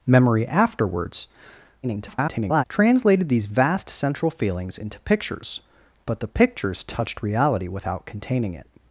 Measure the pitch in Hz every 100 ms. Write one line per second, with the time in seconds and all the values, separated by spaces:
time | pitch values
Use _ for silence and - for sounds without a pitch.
0 | - 127 123 113 113 160 226 - 104 87
1 | 87 - - _ - - _ _ 127 104
2 | - - 151 - 101 156 131 - 220 254
3 | 220 190 165 120 104 107 139 180 - -
4 | 143 143 165 - 104 90 92 - 107 -
5 | - 208 - - - - _ _ _ _
6 | - 113 113 - 120 - 98 90 - -
7 | 113 - 107 107 147 104 90 95 92 90
8 | - 104 - 127 107 80 - _ _